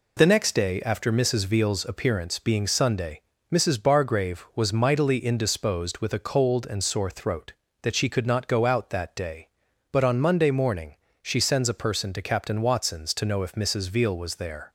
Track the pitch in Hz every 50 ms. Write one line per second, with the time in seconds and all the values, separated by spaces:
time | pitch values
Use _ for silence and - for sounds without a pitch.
0 | _ _ _ - 151 175 208 214 - - - 120 104 92 92 98 - 117 110 -
1 | - 120 113 120 123 - - 110 98 95 110 113 110 104 101 92 - - - -
2 | - 131 110 92 85 87 - - _ 117 110 104 104 95 - - 143 123 110 92
3 | 87 80 73 - _ _ _ _ _ _ 165 175 - 180 139 107 - 143 143 147
4 | 139 120 120 104 95 90 87 - - - _ - 113 101 107 113 120 135 151 147
5 | 151 139 135 123 117 120 120 110 110 101 - - - 110 92 85 87 87 - -
6 | 113 107 - 107 _ - - 143 131 127 123 123 120 - 104 101 - - - 110
7 | 98 90 - - - 110 87 78 - - - _ _ _ _ _ - 120 - -
8 | - 120 - 131 110 123 120 127 123 - 127 113 113 123 127 117 - _ - 95
9 | 85 - _ - 92 82 80 80 80 _ _ _ _ _ _ _ _ _ - 135
10 | 131 127 120 123 139 170 180 175 160 147 135 131 131 127 107 85 80 76 - _
11 | _ _ _ _ _ - - 120 - - 147 135 127 120 117 - - 113 101 -
12 | - 98 92 104 - - 117 104 - - 107 107 110 123 127 113 - - 87 82
13 | 80 - - - 110 104 104 98 92 87 - 110 104 - - 107 95 90 95 117
14 | 120 107 92 85 87 85 - - 92 82 78 76 - -